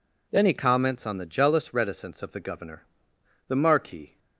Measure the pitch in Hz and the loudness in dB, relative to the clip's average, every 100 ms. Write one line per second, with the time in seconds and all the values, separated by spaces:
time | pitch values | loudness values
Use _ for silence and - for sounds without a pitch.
0 | _ _ _ 196 208 143 131 127 131 127 | _ _ _ 2 4 4 2 4 2 -2
1 | 113 98 85 - 143 156 - 123 101 92 | -6 -6 -6 0 2 2 0 -2 -2 -4
2 | 95 - 98 101 92 87 82 78 _ _ | -12 -12 -12 -10 -10 -10 -12 -16 _ _
3 | _ _ _ _ _ 131 160 147 - 82 | _ _ _ _ _ 0 2 2 0 -16
4 | 76 _ _ | -16 _ _